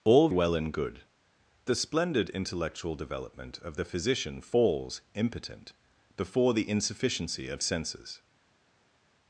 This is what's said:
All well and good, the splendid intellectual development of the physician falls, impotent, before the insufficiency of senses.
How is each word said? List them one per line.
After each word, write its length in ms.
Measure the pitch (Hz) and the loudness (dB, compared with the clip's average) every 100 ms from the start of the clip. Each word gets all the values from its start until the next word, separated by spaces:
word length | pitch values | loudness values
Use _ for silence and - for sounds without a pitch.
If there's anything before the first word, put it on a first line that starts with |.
All 260 | 110 127 160 | 8 8 8
well 240 | 90 85 | 4 2
and 200 | 82 78 | 2 -2
good, 320 | 78 64 58 - _ _ _ _ _ | -2 -4 -6 -20 _ _ _ _ _
the 100 | - | -2
splendid 540 | 120 - 156 180 135 90 | -2 0 0 0 0 0
intellectual 680 | 95 92 87 80 - 85 | -4 -4 -4 -4 -4 -6
development 640 | 76 73 67 60 - 64 - | -6 -6 -8 -10 -12 -14 -12
of 140 | - 80 | -10 -8
the 80 | |
physician 560 | 87 90 92 135 78 67 | -4 -2 -2 -2 -4 -10
falls, 600 | - 120 110 73 64 - _ | 0 4 4 2 -4 -12 _
impotent, 580 | 101 117 - - - - _ _ _ _ - | -2 -2 -2 -12 -16 -20 _ _ _ _ -8
before 360 | 92 131 127 | -2 2 4
the 160 | 113 101 | 4 2
insufficiency 800 | 104 - - 127 - 82 - 65 | 0 -2 -2 -2 -2 -6 -6 -8
of 140 | 69 | -6
senses. 580 | - 85 76 - - - _ _ _ _ _ _ _ _ _ _ | -2 -2 -4 -10 -16 -20 _ _ _ _ _ _ _ _ _ _